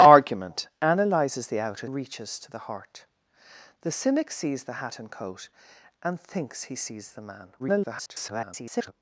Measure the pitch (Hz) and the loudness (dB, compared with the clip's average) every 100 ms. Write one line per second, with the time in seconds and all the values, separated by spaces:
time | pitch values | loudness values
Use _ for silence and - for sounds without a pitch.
0 | 147 147 135 101 90 - - _ 156 175 | 12 12 8 -8 -8 -10 -14 _ 2 4
1 | 202 170 139 131 117 110 110 101 - 135 | 4 2 0 -2 -4 -4 -4 -6 -8 -8
2 | 127 - 107 - - 110 - 101 - - | -8 -12 -12 -14 -14 -14 -12 -12 -14 -20
3 | _ _ _ _ - - - _ 165 - | _ _ _ _ -20 -20 -20 _ -8 -2
4 | 262 277 - - 151 135 - 120 127 - | 0 0 -2 -6 -4 -4 -8 -10 -10 -10
5 | 110 - 98 95 - _ - - - _ | -16 -12 -12 -12 -18 _ -20 -20 -20 _
6 | 175 180 - 196 131 - - 131 - 107 | -8 -8 -8 -8 -8 -12 -12 -10 -10 -12
7 | 101 - 104 98 92 _ 131 208 190 107 | -14 -16 -16 -18 -20 _ -2 -2 -2 -8
8 | - - - 104 98 - 117 - - - | -12 -12 -8 -8 -8 -12 -8 -8 -8 -18